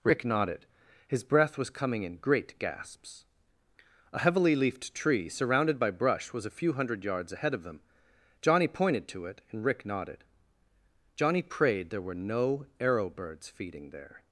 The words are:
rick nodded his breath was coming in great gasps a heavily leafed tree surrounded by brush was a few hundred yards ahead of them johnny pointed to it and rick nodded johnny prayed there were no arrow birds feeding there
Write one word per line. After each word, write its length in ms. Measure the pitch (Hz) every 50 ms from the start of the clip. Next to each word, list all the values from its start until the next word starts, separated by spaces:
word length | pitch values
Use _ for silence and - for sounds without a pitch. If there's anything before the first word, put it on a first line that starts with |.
| _
rick 220 | 117 - - -
nodded 400 | 120 110 104 101 87 80 - - _ _ _ _ _ - - _
his 160 | _ 143 123 -
breath 340 | - 147 151 156 147 -
was 120 | - 127 -
coming 340 | - - 139 131 120 107 98
in 140 | 85 87
great 400 | 82 - 131 143 117 82 - -
gasps 680 | _ 110 87 73 - - - - _ - - - - _ _ _ _ _ _ _ _ _ _ _ - - _ _ _ _ _ -
a 60 | -
heavily 360 | 127 175 170 190 180 165 151
leafed 380 | 135 135 127 120 - - - _
tree 360 | - - 156 139 104 85 85
surrounded 480 | - - 135 120 127 135 156 160 151
by 140 | 123 120 104
brush 420 | 92 90 117 131 104 85 - - -
was 120 | 120 101
a 40 | 107
few 240 | - - 165 170 135
hundred 300 | 131 135 117 117 98 90
yards 280 | 101 95 90 87 80
ahead 220 | 95 - - 151 135
of 100 | 101 82
them 180 | 87 78 73 _ _ _ _ _ _ _ _ _ _ _ _
johnny 260 | - 160 160 180 175
pointed 400 | - - - 185 196 147 104 82 -
to 160 | - 95 87
it 160 | 90 101 - _ _
and 120 | - 110 107
rick 220 | 135 127 - -
nodded 380 | 101 101 98 85 - - - - _ _ _ _ _ _ _ _ _ _ _ _ _ _ _ _ _ _
johnny 260 | - 147 151 175 180
prayed 500 | - - - - 151 131 104 95 87 82
there 120 | 110 101
were 140 | 90 92 90
no 500 | 87 92 104 110 120 123 131 139 139 135 - _ _
arrow 300 | 123 127 127 113 101 87
birds 400 | - - 92 82 80 78 - -
feeding 400 | - - 101 87 76 73 73 69
there 320 | 73 73 71 71 - - _ _